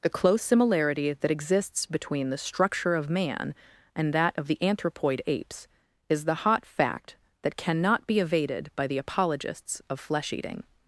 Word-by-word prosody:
The 165 - +2
close 190 +6 +4
similarity 155 -13 +4
that 140 +2 -1
exists 175 +6 +1
between 145 -5 -3
the 135 - -3
structure 180 +2 +1
of 155 -2 -2
man 180 +2 -2 0.4
and 155 -1 0
that 165 +2 +3
of 155 -2 -4
the 155 - 0
anthropoid 170 -8 0
apes - - -4 0.4
is 155 -1 +1
the 160 -1 +2
hot 220 +5 +3
fact - - -2 0.3
that - - -2
cannot 185 +7 +2
be 220 -1 +3
evaded 160 -5 0
by 140 -1 -1
the 135 0 -2
apologists 155 0 -2
of 135 0 -5
flesh 150 -1 -3
eating. - - -7
160 Hz, 165 wpm, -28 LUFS, 145-185 Hz, 0.4 s, close